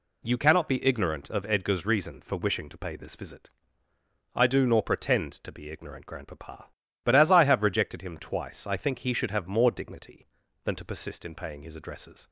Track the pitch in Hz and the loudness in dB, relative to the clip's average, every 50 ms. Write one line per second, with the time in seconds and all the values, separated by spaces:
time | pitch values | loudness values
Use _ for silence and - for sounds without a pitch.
0 | _ _ _ _ - 110 123 120 - 147 160 180 160 - 131 127 - 135 127 113 | _ _ _ _ -2 -2 -2 4 4 4 4 4 2 0 -2 2 2 0 2 2
1 | 95 82 78 73 - - 104 104 90 107 107 101 - - 98 90 82 101 113 101 | 0 0 0 -4 -6 -4 -4 -4 0 0 0 0 2 2 0 0 2 0 0 0
2 | 87 90 71 - - - 98 85 87 101 - - 78 73 - - - 87 80 73 | 0 -4 -10 -12 -8 -6 -6 -2 -2 -2 -2 -2 -6 -12 -12 -10 -8 -8 -8 -8
3 | - - - - 101 82 - - _ - _ _ _ _ _ _ _ _ _ _ | -10 -12 -10 -10 -10 -12 -12 -14 _ -20 _ _ _ _ _ _ _ _ _ _
4 | _ _ _ _ _ _ _ 117 123 123 127 135 131 123 117 110 - - 101 - | _ _ _ _ _ _ _ 2 2 4 6 4 4 6 4 4 4 2 -2 0
5 | - - 131 - 80 73 - - - - 76 - 76 76 78 - 82 73 69 73 | 2 0 2 0 0 -4 -10 -12 -14 -14 -12 -10 -10 -10 -10 -10 -12 -14 -14 -14
6 | 73 - 80 71 69 - - _ - - 65 - - _ _ _ _ _ _ _ | -12 -12 -12 -12 -12 -14 -16 _ -14 -14 -14 -14 -18 _ _ _ _ _ _ _
7 | _ 123 120 139 156 156 - - - 135 135 101 104 104 90 110 104 _ - 82 | _ 4 6 6 6 8 8 6 8 6 4 4 4 2 2 2 -2 _ -4 -10
8 | 92 90 82 78 - - 98 90 73 65 - - - 101 98 98 - 143 131 - | -8 -10 -10 -10 -8 -4 -4 -4 -4 -4 -6 -6 -2 -2 -2 0 0 -2 -2 -2
9 | - 127 120 - - 104 101 104 87 90 98 110 123 123 104 - - - 90 - | -2 -2 -2 -2 -2 0 -2 -2 -2 0 2 4 4 4 4 0 -8 -8 -10 -12
10 | - - - - _ _ _ _ _ _ _ _ _ 107 95 - 90 - 104 - | -12 -14 -14 -20 _ _ _ _ _ _ _ _ _ -4 -4 -4 -6 -6 -4 -4
11 | - 98 - - - 85 80 - 90 80 76 73 76 82 78 80 76 80 76 - | -4 -4 -6 -6 -8 -10 -8 -8 -8 -8 -8 -8 -10 -10 -12 -10 -10 -8 -8 -8
12 | - - - - - _ | -8 -10 -10 -18 -18 _